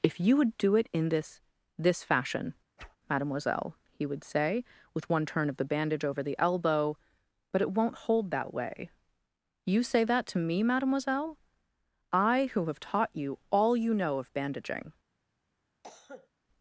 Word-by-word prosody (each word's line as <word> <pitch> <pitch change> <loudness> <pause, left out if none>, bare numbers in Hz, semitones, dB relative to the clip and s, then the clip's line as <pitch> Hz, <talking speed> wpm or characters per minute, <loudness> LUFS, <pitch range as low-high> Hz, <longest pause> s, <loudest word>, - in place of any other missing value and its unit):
"If 160 - +2
you 220 +9 +6
would 245 -6 +3
do 200 0 +4
it 225 +1 +3
in 165 -1 0
this 160 -1 -2 0.4
this 175 +1 +2
fashion, - - 0 0.5
mademoiselle," 140 +3 -2 0.2
he 145 - -5
would 140 0 -6
say, 155 +12 0 0.3
"with 160 +1 -6
one 160 -2 +2
turn 150 -1 -1
of 135 - -6
the 135 - -2
bandage 155 0 0
over 140 0 -2
the 140 0 -5
elbow" 160 -4 +2 0.5
"But 190 - +2
it - - +1
won't 225 +3 -1
hold 225 -4 +2
that - - -3
way." - - -6 0.8
"You 210 +6 +3
say 235 -2 +3
that 240 -1 +2
to - - -3
me, 170 +4 0
mademoiselle? 270 +4 +1 0.7
I 245 +8 +4
who 185 -7 0
have 150 -2 -4
taught 220 +2 -1
you 140 -3 -5
all 215 +4 +5
you 230 -1 +1
know 165 -9 0
of 130 - -7
bandaging?" 140 0 -5
180 Hz, 160 wpm, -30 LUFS, 150-225 Hz, 0.8 s, you